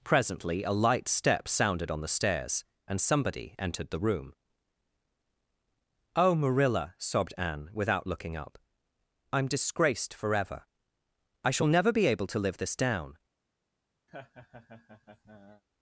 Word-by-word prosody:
Presently 85 +3 +1
a 100 - -2
light 105 +3 +3
step - - +2
sounded 85 -2 +1
on 75 0 -4
the 80 - -7
stairs - - 0 0.2
and 95 0 -3
somebody 145 +7 0
entered 90 -4 -5
the - - -4
room. 100 - -2 1.8
"Oh, 180 +1 +6
Marilla," 135 -6 +2
sobbed - - -1
Anne, 80 -4 -5
without 105 -3 -1
looking 85 -2 -6
up, 75 -4 -11 0.7
"I'm 135 0 +1
disgraced 140 -1 +1
forever. 105 -2 -2 0.8
I 130 - +3
shall 155 +4 +2
never 175 +9 +5
be 220 -6 +4
able 100 - +1
to 110 - -3
live 100 -3 -2
this 95 - -3
down. 85 - -2
100 Hz, 120 wpm, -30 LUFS, 85-135 Hz, 1.8 s, Oh